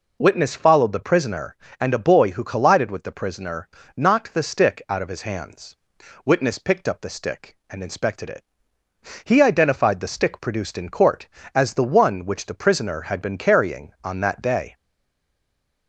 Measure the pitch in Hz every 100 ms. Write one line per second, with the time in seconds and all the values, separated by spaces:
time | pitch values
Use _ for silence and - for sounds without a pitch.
0 | _ _ 151 185 143 - 160 156 113 98
1 | - 175 127 87 65 _ - - 131 120
2 | 127 180 107 95 113 113 143 190 110 95
3 | - - 98 90 90 82 - _ - -
4 | 165 220 - 165 147 - 170 - - 95
5 | 92 92 110 95 62 - - _ _ _
6 | - - - 170 131 - - 180 - -
7 | - - - 64 - _ _ 98 90 -
8 | 113 - 101 - _ _ _ _ _ _
9 | - - - 247 277 165 156 131 117 95
10 | - - 180 - - 110 98 - 90 -
11 | 180 - - - - 135 135 - 123 190
12 | 180 95 92 98 - - 196 190 107 80
13 | 85 95 101 98 - 202 98 67 73 _
14 | 92 92 101 - 123 120 69 _ _ _
15 | _ _ _ _ _ _ _ _